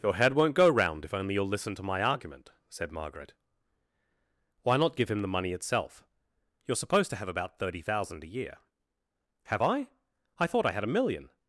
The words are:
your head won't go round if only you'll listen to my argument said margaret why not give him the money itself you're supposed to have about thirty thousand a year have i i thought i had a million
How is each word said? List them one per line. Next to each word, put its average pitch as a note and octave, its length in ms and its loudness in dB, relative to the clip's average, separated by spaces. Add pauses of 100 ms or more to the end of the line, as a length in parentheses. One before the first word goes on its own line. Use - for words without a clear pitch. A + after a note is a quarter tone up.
your G2 120 2
head B2 180 4
won't D3+ 220 4
go F3+ 120 8
round F2+ 380 4
if - 80 -8
only G2 220 -2
you'll G2 120 2
listen G2+ 280 -4
to F#2+ 80 -10
my F#2+ 180 -2
argument G2+ 500 -4 (180)
said E2 220 -8
margaret D#2 420 -10 (1300)
why B2 140 4
not D3+ 180 2
give A#2 160 0
him G#2 80 0
the G2+ 80 -2
money F#2 260 -2
itself F2+ 500 -4 (640)
you're B2 100 -2
supposed - 360 0
to - 60 -4
have F#2+ 120 -6
about F2+ 300 -6
thirty F2+ 220 -4
thousand F#2 420 -4
a D#2+ 40 -14
year G#2 300 -10 (880)
have G#2+ 180 0
i B3 260 2 (500)
i E3+ 100 0
thought A#3+ 180 0
i G2 60 2
had G2+ 120 -2
a G#2+ 40 -2
million C3 420 -2 (180)